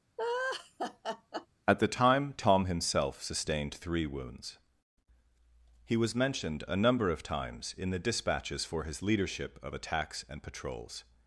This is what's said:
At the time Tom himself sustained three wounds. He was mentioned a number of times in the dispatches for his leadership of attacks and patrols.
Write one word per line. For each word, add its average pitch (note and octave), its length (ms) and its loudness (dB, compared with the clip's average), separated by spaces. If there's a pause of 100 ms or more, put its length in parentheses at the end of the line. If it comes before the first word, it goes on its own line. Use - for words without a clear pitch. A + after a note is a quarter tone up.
(1700)
At G2+ 120 4
the G#2+ 80 4
time C3+ 500 4
Tom F#2+ 300 6
himself E2 560 0
sustained D2 500 -2
three E2+ 320 -2
wounds. C2+ 540 -8 (1300)
He A#2 100 2
was A2+ 180 2
mentioned A#2+ 540 0
a F#2 80 0
number A2+ 320 4
of D#2+ 140 0
times A#1+ 560 -6
in F#2 100 -2
the F#2 100 0
dispatches E2+ 680 -2
for D#2+ 160 -4
his D#2+ 180 -6
leadership F#2+ 600 0
of C#2+ 120 -8
attacks D#2 560 -4
and D2 140 -10
patrols. - 600 -10 (220)